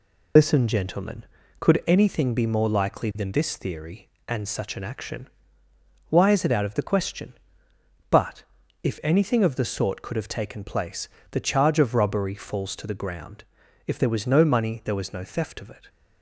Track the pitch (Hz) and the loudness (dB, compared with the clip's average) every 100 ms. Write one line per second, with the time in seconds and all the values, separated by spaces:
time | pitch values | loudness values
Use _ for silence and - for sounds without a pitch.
0 | _ _ _ 156 - 143 117 110 92 - | _ _ _ 4 6 2 2 0 -2 -8
1 | 92 - - _ _ - - 156 - 180 | -8 -12 -16 _ _ 0 4 4 4 4
2 | 208 - 127 117 113 110 110 107 98 - | 4 2 0 0 0 2 2 2 0 -2
3 | 113 104 98 95 160 - 98 80 80 98 | -6 -4 -2 -2 -2 -6 -6 -6 -10 -14
4 | _ _ - 117 101 - 101 107 98 131 | _ _ -8 -6 -4 -8 -8 -8 -8 -10
5 | - 117 131 _ _ _ _ _ _ _ | -10 -10 -12 _ _ _ _ _ _ _
6 | _ 160 196 208 151 113 101 117 - 196 | _ 4 4 4 2 0 0 -4 0 -2
7 | - - - - _ _ _ _ _ _ | -2 -10 -14 -16 _ _ _ _ _ _
8 | _ 151 92 - _ _ _ _ 143 - | _ 2 2 -12 _ _ _ _ -4 -2
9 | 151 180 196 240 190 131 120 - 107 - | 0 2 2 2 2 2 -4 0 -2 -2
10 | - 110 - - 104 107 95 110 87 - | -6 -6 -4 -6 -6 -8 -6 -6 -6 -8
11 | - - - 131 - 135 147 156 123 120 | -12 -16 -6 -4 0 2 4 4 2 4
12 | 104 104 98 98 - 101 98 - 104 104 | 2 0 -4 -6 -6 -6 -6 -8 -8 -6
13 | 95 87 - 101 - _ _ _ - 135 | -6 -6 -10 -16 -20 _ _ _ -8 0
14 | 127 110 113 135 165 123 113 113 - 101 | 0 0 2 4 4 2 0 -6 -4 -4
15 | 95 95 92 - 156 - 104 - - _ | -4 -8 -6 -6 -6 -10 -16 -18 -20 _
16 | _ _ | _ _